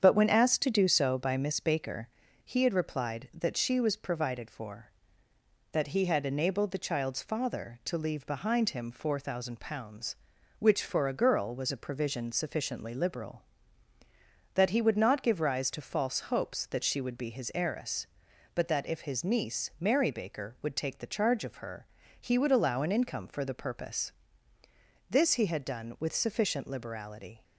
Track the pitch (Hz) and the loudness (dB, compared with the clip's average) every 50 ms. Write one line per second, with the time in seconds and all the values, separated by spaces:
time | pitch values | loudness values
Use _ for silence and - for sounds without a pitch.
0 | - 185 - 208 214 208 - 226 240 254 - - - 277 220 208 190 180 - - | 10 10 10 10 6 6 8 6 6 6 4 2 0 2 4 4 4 4 4 4
1 | 143 131 131 131 - 135 131 131 135 147 151 - _ - 151 160 - 113 87 - | 4 2 2 0 0 0 0 0 0 -2 -2 0 _ 0 0 0 -2 -6 -8 -8
2 | 117 - _ _ _ _ _ _ _ - - 247 254 247 202 185 170 - - 139 | -8 -12 _ _ _ _ _ _ _ -4 0 2 2 4 4 2 -2 0 -2 -2
3 | 123 117 113 113 - - - - - 170 202 - - - 254 254 240 220 165 - | -2 -2 -4 -8 -10 -12 -8 -2 -2 -2 0 0 0 2 2 2 2 2 0 -2
4 | - - 175 151 156 131 127 120 117 - - - 110 107 101 107 110 - _ _ | -2 -4 0 0 0 -2 -2 -4 -8 -12 -10 -10 -8 -8 -8 -12 -16 -20 _ _
5 | _ _ _ _ _ _ _ _ _ _ _ _ _ _ - 160 147 151 143 196 | _ _ _ _ _ _ _ _ _ _ _ _ _ _ -2 -2 -2 0 0 0
6 | 190 175 170 147 139 139 139 147 156 185 175 202 208 190 - 185 - - 180 143 | 2 2 0 0 0 0 0 2 0 0 2 0 -2 -2 -2 -6 -4 -2 -2 -2
7 | 135 135 127 - - - 214 226 254 247 185 110 92 110 120 117 _ - - 165 | -2 -2 -4 -6 -6 -6 -4 -2 -2 -2 -4 -4 -8 -10 -12 -12 _ -4 -4 -2
8 | 156 156 156 147 - - 147 131 - 208 233 240 226 - - 127 117 120 123 - | -2 -2 -4 -4 -4 -6 -6 -4 -2 0 2 2 2 0 -2 -4 -8 -8 -10 -4
9 | - 156 143 139 - 143 123 123 120 123 120 - - - 156 135 117 107 107 107 | -2 -2 -2 -2 -2 -6 -6 -6 -6 -8 -8 -10 -8 -8 -8 -8 -8 -12 -12 -10
10 | - - - - - _ _ _ - _ _ _ - 220 202 - - - - 165 | -10 -10 -10 -12 -18 _ _ _ -20 _ _ _ 4 4 4 4 -2 -2 0 0
11 | 139 135 131 135 147 254 214 127 101 110 123 127 131 - 139 - - - 139 135 | 0 0 0 2 4 4 4 2 0 -2 -4 -4 -4 -4 -4 -6 -6 -8 -2 -2
12 | 151 143 - 123 117 117 117 - - 143 - 156 - - 123 - - 113 120 127 | 0 0 0 -2 -4 -2 -2 -4 -4 -2 -2 -4 -2 -2 -6 -6 -8 -8 -2 -2
13 | 165 185 - 127 110 104 - 117 - _ _ _ _ - - _ - _ _ - | -2 -2 -2 -4 -8 -8 -10 -16 -20 _ _ _ _ -20 -20 _ -20 _ _ -20
14 | - _ _ _ - - _ _ _ _ _ - 190 185 180 233 220 220 190 208 | -20 _ _ _ -20 -20 _ _ _ _ _ 4 4 6 4 4 4 4 4 6
15 | 220 226 262 - - 247 208 165 160 143 131 131 135 - - - - - - 165 | 4 4 4 4 2 0 2 2 2 0 2 0 -2 -2 -4 -6 -10 -4 -2 0
16 | 135 131 - - - - 247 208 - - - - - - - 127 - - - 143 | 0 0 -2 -6 -4 0 0 0 0 -2 -4 -10 -8 -4 -4 -2 -2 0 -2 -2
17 | 127 127 120 123 127 113 107 135 120 - - 175 180 156 107 - - - - - | -2 -4 -4 -6 -8 -8 -6 -8 -8 -6 -4 -2 -2 -2 -4 -6 -8 -6 -6 -6
18 | - _ _ - _ _ - - - _ _ 175 170 - 160 143 139 - 160 - | -6 _ _ -20 _ _ -20 -20 -20 _ _ -2 0 2 0 -2 0 -2 -4 -4
19 | - 147 135 135 135 185 233 233 139 110 - - - - - - 160 202 240 294 | -4 -6 -4 -4 -2 0 0 0 0 -2 -4 -6 -8 -8 -8 -4 0 0 2 2
20 | 254 156 - 110 92 101 - - 101 107 123 - - 151 143 - - 135 131 _ | 0 0 -2 -4 -10 -8 -8 -8 -8 -8 -8 -6 -6 -4 -4 -2 -6 -6 -6 _
21 | - - - - 208 233 247 214 - 117 - - - 98 90 87 - _ _ _ | -10 -8 -4 0 2 2 2 0 -2 -8 -8 -10 -10 -10 -10 -12 -14 _ _ _
22 | - - - - - - 240 247 269 294 269 233 170 135 120 127 147 170 196 233 | -20 -20 -20 -20 -2 0 2 2 4 4 4 4 4 2 2 0 0 0 2 0
23 | 254 - - 113 92 - - 147 139 135 127 - - 135 120 - - - - - | 0 0 -4 -8 -8 -6 -6 -4 -4 -4 -4 -6 -6 -8 -6 -6 -10 -8 -6 -6
24 | - - - _ _ _ _ _ _ _ _ _ - _ _ _ _ _ _ _ | -6 -6 -8 _ _ _ _ _ _ _ _ _ -20 _ _ _ _ _ _ _
25 | _ _ 190 269 339 320 - - 220 165 170 147 131 - 127 117 113 117 117 - | _ _ 4 4 6 6 4 2 2 2 0 -4 -2 -4 -6 -6 -6 -10 -6 -4
26 | 160 160 - - - 226 - - 214 - - 151 - - 135 127 120 117 113 110 | -4 -4 -2 0 -2 0 0 0 0 0 0 -4 -4 -4 -6 -6 -6 -6 -8 -8
27 | 104 107 107 107 101 92 113 110 - _ _ | -8 -10 -10 -12 -12 -14 -14 -16 -20 _ _